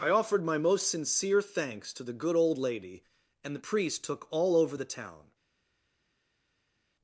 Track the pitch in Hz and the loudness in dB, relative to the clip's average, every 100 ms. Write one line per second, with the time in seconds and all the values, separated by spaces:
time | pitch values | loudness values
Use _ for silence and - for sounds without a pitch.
0 | 147 208 214 202 160 151 165 196 - 170 | 4 2 4 0 2 2 2 2 0 -2
1 | 143 - 196 202 196 - 143 104 - - | -2 -2 2 2 2 -4 -4 -8 -12 -12
2 | 123 120 160 165 165 139 131 113 92 92 | -10 -4 0 2 2 2 -2 -4 -8 -16
3 | _ _ _ _ 143 143 - 214 165 - | _ _ _ _ -10 -8 -2 -2 0 -4
4 | - 143 - 156 185 165 156 139 135 - | -6 -8 -4 0 4 4 4 -2 -8 -10
5 | 104 80 - _ _ _ _ _ _ _ | -12 -16 -20 _ _ _ _ _ _ _
6 | _ _ _ _ _ _ _ _ _ _ | _ _ _ _ _ _ _ _ _ _